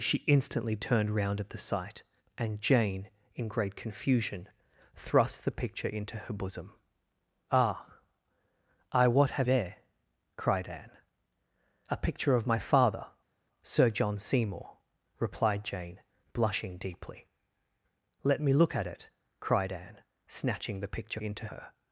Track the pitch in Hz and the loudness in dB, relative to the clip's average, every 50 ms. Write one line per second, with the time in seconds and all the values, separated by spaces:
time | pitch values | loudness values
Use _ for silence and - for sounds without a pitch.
0 | - - - - - - 143 139 131 - - 117 107 113 110 104 - - 123 110 | 0 0 -2 0 4 4 4 4 4 2 -2 -2 0 0 -2 -2 0 2 2 2
1 | 107 104 104 107 101 101 101 101 101 - - 101 - - 110 92 90 90 - - | 2 2 0 0 0 0 0 -2 -4 -6 -6 -8 -4 -2 -2 -2 -4 -6 -12 -18
2 | _ _ _ _ _ _ _ - 120 110 107 104 104 - 135 120 113 101 95 95 | _ _ _ _ _ _ _ -6 -4 -4 -4 -4 2 4 4 4 4 2 -2 -6
3 | 98 - _ _ _ _ _ - 117 110 - 120 104 98 - - - 117 101 - | -8 -12 _ _ _ _ _ -6 -6 -2 -2 -2 -2 -2 -4 -6 -8 -8 -8 -2
4 | - 139 131 120 107 - - 90 98 - _ _ _ _ _ _ - _ _ - | 2 2 2 2 2 -2 -6 -8 -10 -14 _ _ _ _ _ _ -20 _ _ -16
5 | - - - 135 117 117 - - - 143 - - - 110 - - - 107 107 107 | -6 2 4 4 4 4 -2 -4 -4 -4 -2 -2 -6 -4 -4 -6 -6 -4 -4 -4
6 | 104 - - 104 - - 107 98 98 95 - 90 82 - - _ _ _ _ _ | -6 -6 -8 -10 -8 -6 -6 -4 -4 -6 -6 -8 -12 -12 -18 _ _ _ _ _
7 | _ _ _ _ _ _ _ _ _ _ - 127 123 107 95 - - - - - | _ _ _ _ _ _ _ _ _ _ 2 2 4 2 0 -6 -12 -20 -20 -20
8 | _ _ _ _ _ _ _ _ _ _ _ _ _ _ _ _ _ _ - 127 | _ _ _ _ _ _ _ _ _ _ _ _ _ _ _ _ _ _ 2 4
9 | 123 123 120 135 143 131 - - 131 123 131 127 95 87 - - _ _ _ _ | 4 6 6 6 4 4 2 0 2 2 2 2 0 -2 -8 -16 _ _ _ _
10 | _ _ _ _ _ _ _ - - 120 101 92 87 - - 76 69 - - - | _ _ _ _ _ _ _ -2 0 0 0 0 -2 -6 -10 -12 -14 -18 -20 -20
11 | _ _ _ _ _ _ _ _ _ _ _ _ _ _ _ _ _ - 131 - | _ _ _ _ _ _ _ _ _ _ _ _ _ _ _ _ _ -6 -4 -2
12 | - - - - - 143 131 120 107 120 113 113 - - - 135 127 110 101 - | -2 -2 -2 0 2 2 2 2 4 2 0 0 2 4 6 6 6 6 2 -2
13 | - - _ _ _ _ _ _ _ _ _ _ _ - - - 131 117 107 - | -12 -14 _ _ _ _ _ _ _ _ _ _ _ -2 4 4 4 4 4 0
14 | 117 104 104 101 - - - 127 113 101 95 - - - - _ _ _ _ _ | 0 0 0 -4 -2 0 0 0 0 0 -4 -8 -12 -14 -18 _ _ _ _ _
15 | _ _ _ _ 127 104 - - 123 107 101 104 104 - 104 92 87 87 90 - | _ _ _ _ -4 -4 0 0 2 2 2 0 -4 -6 -8 -6 -8 -10 -12 -16
16 | _ _ _ _ _ _ _ 120 113 107 101 - - 95 90 90 - 95 85 _ | _ _ _ _ _ _ _ 0 0 0 0 -4 -6 -8 -10 -8 -8 -8 -8 _
17 | - - - - - _ _ _ _ _ _ _ _ _ _ _ _ _ _ _ | -14 -14 -14 -16 -20 _ _ _ _ _ _ _ _ _ _ _ _ _ _ _
18 | _ _ _ _ - 139 139 135 151 139 135 143 165 - - 127 - 90 - - | _ _ _ _ 0 0 0 2 2 2 6 6 4 4 4 -4 -4 -4 -8 -12
19 | - - _ _ _ _ _ _ - - 123 101 95 95 98 85 90 - - - | -18 -20 _ _ _ _ _ _ 0 2 2 2 2 -2 -6 -10 -12 -16 -20 -20
20 | _ _ _ _ _ - - - - 127 104 - - - 101 95 101 98 - - | _ _ _ _ _ -8 -6 -2 -2 -2 -2 -2 -4 -6 -6 -6 -6 -6 -6 -8
21 | - - - - 104 104 101 - 110 101 - - - - _ _ _ _ | -6 -6 -8 -6 -6 -6 -6 -6 -8 -10 -10 -12 -14 -18 _ _ _ _